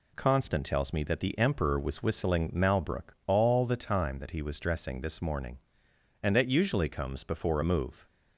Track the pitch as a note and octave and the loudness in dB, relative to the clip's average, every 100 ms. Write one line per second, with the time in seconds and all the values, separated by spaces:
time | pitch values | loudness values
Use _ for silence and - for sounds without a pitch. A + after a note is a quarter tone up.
0 | _ - C3+ C3+ - D#2 - C#2+ C#2+ D#2+ | _ 0 4 4 2 -2 0 0 0 -2
1 | D2+ E2 F#2+ - B2 C#3+ D2+ C#2+ C#2+ - | 0 -2 -2 0 0 2 0 2 -2 -2
2 | - - F#2+ F2 D#2 F2 F#2 G2 - B1+ | -2 0 0 0 0 2 4 4 0 -8
3 | - - - G2 A#2 B2 B2 A#2+ - G2 | -8 -12 0 2 4 2 0 -2 0 0
4 | D2+ C2+ C2 E2 D2 D2 F2 E2 - C2 | 0 -4 -6 -4 -4 -2 -2 -2 -2 -6
5 | D2+ - E2+ C#2+ B1 B1 _ _ _ _ | -4 -4 -2 -4 -6 -12 _ _ _ _
6 | _ _ G#2 G#2 B2+ C3+ F#3+ G#2 D2+ - | _ _ 2 2 4 2 2 0 0 -2
7 | C2+ C2+ - D#2+ F2 D2+ D#2+ F2 B1+ - | -6 -6 -6 -4 0 0 2 2 0 -10
8 | - _ _ | -20 _ _